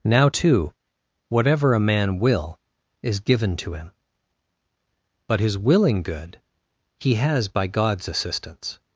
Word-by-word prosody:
Now, 120 +6 +5
too, 135 - +2 0.6
whatever 140 +3 +3
a 110 - +2
man 105 -3 +1
will, 90 -9 0 0.4
is 105 -5 -3
given 110 -4 0
to 85 - -7
him; 80 +3 -13 1.3
but 110 -2 0
his 105 -1 0
willing 130 - +3
good, 80 +1 -10 0.6
he 130 -3 +1
has 125 -3 0
by 95 -1 -2
God's 105 -1 -2
assistance. - - -6
110 Hz, 125 wpm, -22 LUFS, 95-125 Hz, 1.3 s, Now